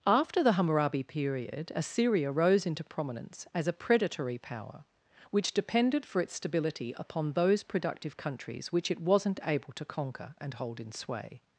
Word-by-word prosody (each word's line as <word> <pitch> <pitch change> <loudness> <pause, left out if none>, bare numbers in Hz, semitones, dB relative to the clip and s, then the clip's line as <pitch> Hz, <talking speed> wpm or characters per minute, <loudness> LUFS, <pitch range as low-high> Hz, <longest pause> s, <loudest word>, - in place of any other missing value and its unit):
After 295 - +5
the 240 -8 +7
Hammurabi 150 -6 +3
period 140 0 -4
Assyria 195 -4 +2
rose 175 +6 +5
into 165 -2 -3
prominence 135 -8 -7
as 170 -1 -1
a - - +3
predatory 170 - +2
power, - - -11 0.4
which 205 0 +2
depended 250 +7 +2
for 180 - +1
its - - -8
stability 155 -7 -2
upon 155 -1 -4
those 185 +6 +4
productive 155 -5 -4
countries 140 +3 -7
which 175 +1 +1
it 180 - 0
wasn't 195 +3 +3
able 145 -3 -1
to 155 - -7
conquer 140 -2 -7
and 140 -2 -7
hold 115 -1 -7
in 110 -1 -11
sway. 110 - -8
160 Hz, 160 wpm, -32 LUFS, 140-195 Hz, 0.4 s, the